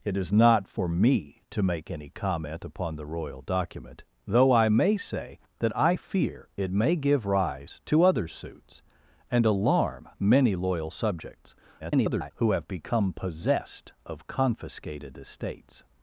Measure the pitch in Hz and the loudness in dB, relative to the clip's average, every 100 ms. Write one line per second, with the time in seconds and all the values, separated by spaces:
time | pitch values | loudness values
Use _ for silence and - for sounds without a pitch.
0 | - 98 85 104 117 110 95 - 90 85 | -2 -2 2 4 6 4 0 -4 -2 2
1 | 113 123 71 _ _ - 95 85 - 80 | 2 2 -2 _ _ -2 0 -2 -6 -10
2 | 73 - 98 85 80 80 80 - 87 80 | -10 -6 -4 -2 -4 -8 -10 -6 -6 -6
3 | 73 82 76 65 67 92 90 - 62 - | -6 -6 -6 -8 -4 -4 -4 -8 -14 -18
4 | - _ - 113 131 120 110 107 175 214 | -20 _ 0 4 6 6 4 4 4 0
5 | - 87 65 - _ _ 113 117 147 180 | -4 -8 -8 -16 _ _ -2 2 2 0
6 | - 190 117 69 - - 95 98 120 170 | -2 0 0 -4 -12 -4 0 2 2 2
7 | 139 143 101 98 85 67 71 - - 156 | 2 0 2 0 0 -4 -12 -18 0 4
8 | 180 147 82 - - - _ - _ _ | 4 2 -4 -8 -14 -16 _ -20 _ _
9 | _ _ _ 123 113 98 110 170 90 64 | _ _ _ 2 4 4 2 2 0 -4
10 | - _ 98 131 - 90 92 87 78 - | -16 _ 4 6 4 2 0 -2 -4 -2
11 | 110 85 - - - - _ _ 80 143 | -2 -2 -10 -16 -20 -20 _ _ -2 0
12 | 104 98 76 - 113 92 78 90 - 117 | 0 -2 -6 -2 0 0 -2 -8 -2 0
13 | 98 - 95 80 98 139 - - - _ | 0 -2 -8 -4 -2 -2 -2 -16 -18 _
14 | - 80 - - 131 107 78 - - 76 | -12 -12 -8 -2 -2 -2 -8 -10 -10 -10
15 | 71 69 - - 101 - _ - _ _ | -12 -14 -16 -8 -8 -8 _ -20 _ _